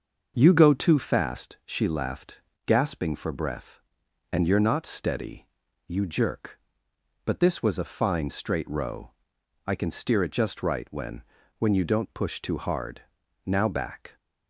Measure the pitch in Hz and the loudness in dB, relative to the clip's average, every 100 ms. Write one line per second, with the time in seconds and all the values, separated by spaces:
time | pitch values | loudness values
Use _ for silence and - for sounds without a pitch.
0 | _ _ _ - 147 165 151 143 - 147 | _ _ _ 6 8 10 6 6 4 2
1 | - 117 69 65 - - - - 101 78 | 2 0 0 -6 -14 -20 -14 -2 -2 0
2 | 65 67 - - _ _ - 113 147 - | -4 -8 -14 -20 _ _ 2 2 2 -4
3 | 85 73 - 67 76 60 - - _ _ | -4 -4 -6 -4 -6 -6 -14 -20 _ _
4 | _ _ _ - 85 101 107 143 - - | _ _ _ 0 2 4 2 0 -6 -6
5 | 87 64 57 57 _ _ _ _ - 87 | -4 -4 -8 -14 _ _ _ _ -6 -4
6 | 95 101 107 60 - - _ _ _ _ | -2 0 -2 -2 -16 -20 _ _ _ _
7 | _ _ - - 175 - 110 87 85 - | _ _ -4 2 2 2 -2 0 -6 -2
8 | 104 85 73 - - 87 - 73 62 53 | 0 0 -2 -6 -4 -4 -2 -4 -4 -8
9 | 52 _ _ _ _ _ - 95 90 - | -14 _ _ _ _ _ -6 -4 -4 -4
10 | - 110 87 - 110 - 90 65 60 71 | 0 2 2 0 -2 -2 -2 -4 -6 -8
11 | 58 58 - _ _ _ 113 95 87 107 | -8 -10 -16 _ _ _ 0 2 2 -2
12 | 110 - - - - 76 - 73 58 - | -2 -6 -6 -4 -6 -4 -2 -4 -6 -14
13 | - _ _ _ - 98 107 73 62 - | -20 _ _ _ -2 0 0 -2 -6 -10
14 | - _ _ _ | -20 _ _ _